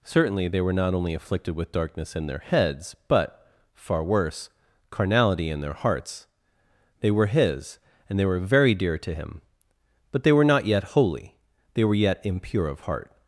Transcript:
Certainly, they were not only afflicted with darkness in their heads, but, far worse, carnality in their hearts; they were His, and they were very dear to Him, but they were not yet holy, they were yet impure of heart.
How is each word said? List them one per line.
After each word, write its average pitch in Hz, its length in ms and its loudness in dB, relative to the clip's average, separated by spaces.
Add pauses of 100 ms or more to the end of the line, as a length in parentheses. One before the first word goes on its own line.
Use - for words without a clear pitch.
Certainly, 98 440 0
they 92 140 0
were 92 120 0
not 92 200 0
only 87 200 -2
afflicted 85 420 -6
with 82 160 -6
darkness 82 440 -6
in 78 120 -4
their 69 120 -6
heads, 82 560 -2 (120)
but, - 400 0 (260)
far 80 300 -4
worse, 87 460 -2 (400)
carnality 98 600 2
in 76 120 -4
their 73 120 -6
hearts; - 540 -4 (760)
they 107 100 0
were 104 160 2
His, 101 520 -2 (300)
and 98 100 -2
they 98 60 2
were 92 140 0
very 123 340 4
dear 87 240 0
to 85 160 -8
Him, 76 300 -10 (680)
but 131 120 -4
they 151 100 6
were 147 120 6
not 143 200 4
yet 101 180 2 (120)
holy, 87 420 0 (380)
they 113 100 2
were 104 100 2
yet 101 300 2
impure 92 420 -4
of 69 140 -8
heart. 69 300 -8 (160)